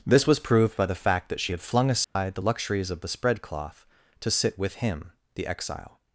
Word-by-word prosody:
This 135 +3 +7
was 150 -1 +6
proved 110 -5 +4
by 100 -2 +2
the 95 - -3
fact 90 0 0
that - - -5
she 95 - -1
had 90 -2 -4
flung 125 +6 +2
aside 95 -6 0
the 95 - -6
luxuries 100 -3 -1
of 85 -2 -7
the 95 - -9
spread 120 -2 0
cloth 75 -1 -10 0.3
to - - -3
sit - - +2
with 100 0 -3
him, 90 -8 -4 0.2
the - - -5
exile. - - -7
100 Hz, 225 wpm, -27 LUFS, 90-120 Hz, 0.3 s, This